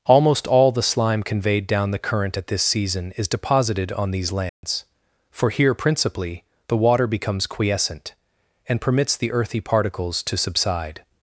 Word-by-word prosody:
Almost 140 +3 +6
all 130 +1 +6
the 120 -1 -2
slime 110 -2 +2
conveyed 105 -1 -1
down 100 -1 0
the 100 - -3
current 100 -3 -2
at 95 - -6
this 100 -4 0
season 95 -3 0
is 110 -3 -1
deposited 110 -3 0
on 100 -2 -3
these 95 -2 -2
lands; 95 -2 -4 0.4
for - - -1
here, 135 -3 +3
principally, 95 - -1 0.2
the 115 - -1
water 120 +2 +4
becomes 105 -3 -2
quiescent, 100 -7 -2 0.5
and 120 -2 -1
permits 135 +2 +2
the 115 -1 -3
earthy 120 -2 -2
particles 95 -6 -1
to - - -3
subside. 90 -4 -1
105 Hz, 160 wpm, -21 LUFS, 95-120 Hz, 0.5 s, Almost